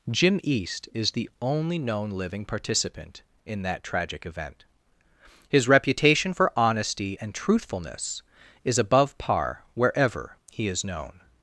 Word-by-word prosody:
Jim 180 - +4
East 120 - -3
is 110 -3 +1
the 115 0 -5
only 155 +6 -1
known 105 -8 -3
living 95 +1 -7
participant - - -3 0.2
in 105 -3 -7
that 95 -1 -5
tragic - - -5
event. - - -11 0.8
His 140 -4 +4
reputation 150 +6 +6
for 185 +1 +3
honesty 105 -4 +1
and 105 -2 -10
truthfulness 95 - -2 0.4
is 125 -1 +1
above 135 +5 +4
par - - -2
wherever - - +1
he 110 -3 -3
is 95 +1 -2
known. 90 -7 -9
115 Hz, 130 wpm, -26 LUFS, 100-140 Hz, 0.8 s, reputation